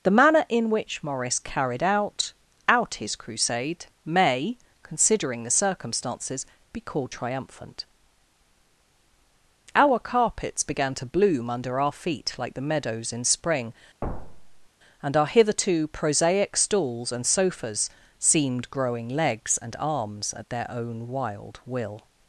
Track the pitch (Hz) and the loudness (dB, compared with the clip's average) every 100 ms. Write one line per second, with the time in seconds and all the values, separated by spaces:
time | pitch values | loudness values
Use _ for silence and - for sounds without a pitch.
0 | 185 208 294 311 - 233 226 214 - - | 6 6 8 6 4 0 2 0 -2 -8
1 | 151 135 123 - - 151 131 123 170 208 | -4 -4 -2 -4 -2 -2 -2 0 2 2
2 | 208 - - _ _ _ - 240 190 - | 0 -4 -6 _ _ _ 4 6 2 -6
3 | 107 - - 110 - 120 139 175 - _ | -8 -8 -10 -2 -2 0 -2 -6 -12 _
4 | - 180 170 127 175 247 _ _ - 151 | 0 4 4 4 -2 -6 _ _ -12 0
5 | - 220 139 120 117 - 196 185 120 - | 2 4 0 -4 0 2 2 -2 -4 -4
6 | 131 110 - 131 - _ _ 113 - 160 | -4 -6 -6 -8 -8 _ _ -12 -6 -4
7 | 127 - 123 131 120 - 78 - - _ | -4 -6 -6 -6 -8 -16 -16 -14 -14 _
8 | _ _ _ _ _ _ _ _ _ _ | _ _ _ _ _ _ _ _ _ _
9 | _ _ _ _ _ _ - - 285 233 | _ _ _ _ _ _ -2 4 4 4
10 | - 247 226 - - - - 147 135 135 | 0 0 0 -2 -8 -4 -4 -2 -2 -2
11 | 123 175 202 139 120 120 127 127 143 - | -2 4 4 4 -2 -4 -2 0 0 -2
12 | 185 139 - - 120 - 139 156 123 113 | -6 -4 -6 -6 -6 -4 -2 -2 -2 -4
13 | 117 117 123 - 170 151 113 - - _ | -6 -4 -2 0 0 -2 -2 -12 -20 _
14 | - - - - - - - _ - _ | -6 -4 -8 -12 -16 -18 -20 _ -20 _
15 | 143 147 151 233 214 - - 165 151 - | 0 2 6 6 6 2 2 2 0 0
16 | 156 139 165 196 196 - - 202 139 117 | 0 2 2 2 0 0 2 2 2 -4
17 | 120 120 - - 185 - 117 107 - - | -6 -4 0 2 2 0 -8 -4 -6 -6
18 | _ _ - - 139 123 120 139 127 120 | _ _ 2 4 2 -2 -4 -2 -2 -2
19 | 117 139 156 110 - - 117 - 151 147 | -4 0 0 -2 -4 -6 -6 -4 -2 -2
20 | 107 104 - - 110 123 - 120 117 113 | -4 -6 -8 -8 -8 -8 -6 -6 -6 -8
21 | 117 131 123 101 110 - - 127 107 107 | -6 -4 -4 -6 -14 -16 -8 -6 -6 -10
22 | _ _ | _ _